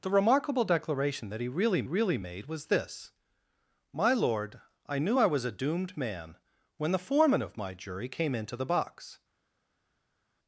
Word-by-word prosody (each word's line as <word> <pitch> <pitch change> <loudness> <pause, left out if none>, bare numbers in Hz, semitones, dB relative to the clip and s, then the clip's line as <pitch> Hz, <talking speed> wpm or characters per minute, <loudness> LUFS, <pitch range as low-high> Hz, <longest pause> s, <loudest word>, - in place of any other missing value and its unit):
The 190 - -4
remarkable 240 +6 +4
declaration 145 - 0
that 110 +3 -6
he 120 - -2
really 180 - +1
really 185 +4 +1
made 90 +1 -9
was 155 0 -8
this: - - -1 0.8
"My 215 - +3
Lord, 110 - 0 0.2
I 145 -1 -3
knew 210 - +2
I 250 - +7
was 140 -7 0
a 125 - -1
doomed 175 +9 -3
man, 90 - -6 0.4
when 155 +2 -1
the 185 - +2
Foreman 280 - +4
of - - -7
my 95 -4 -6
Jury 95 +5 -8
came 145 0 -1
into 110 +1 -5
the 130 - -3
box. 175 - -3
150 Hz, 165 wpm, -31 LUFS, 115-190 Hz, 0.8 s, I